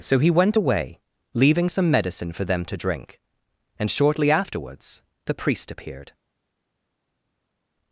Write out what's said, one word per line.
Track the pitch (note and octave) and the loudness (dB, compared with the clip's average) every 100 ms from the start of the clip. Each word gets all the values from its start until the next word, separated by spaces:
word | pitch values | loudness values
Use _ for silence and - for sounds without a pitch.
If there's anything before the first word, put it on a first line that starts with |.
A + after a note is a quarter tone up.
So | - C3+ | 4 4
he | D#3+ | 4
went | E3 F#3+ | 4 4
away, | G#3+ D#3+ F#2+ C2+ E2 _ _ _ | 2 2 0 -2 -12 _ _ _
leaving | A#2 C#3 D#3 F3 | 2 4 4 2
some | - F3 | 2 2
medicine | C3 F2+ - F2 | 2 0 -4 -6
for | E2 | -6
them | F#2 F2+ F2 | -2 -2 -2
to | F2+ | -4
drink, | F#2+ D#2 - - _ _ _ _ _ _ | -4 -4 -8 -20 _ _ _ _ _ _
and | G#2+ | -4
shortly | - C#3+ D3+ D3 | 2 2 2 2
afterwards | D#3 - E2+ C2 C#2 - - _ _ | 2 -2 -8 -10 -12 -10 -12 _ _
the | - | -8
priest | - - A#2+ - | -4 -2 -2 -4
appeared. | - - C2+ - _ _ _ _ _ _ _ _ _ _ _ _ _ _ _ _ _ _ | -8 -12 -14 -16 _ _ _ _ _ _ _ _ _ _ _ _ _ _ _ _ _ _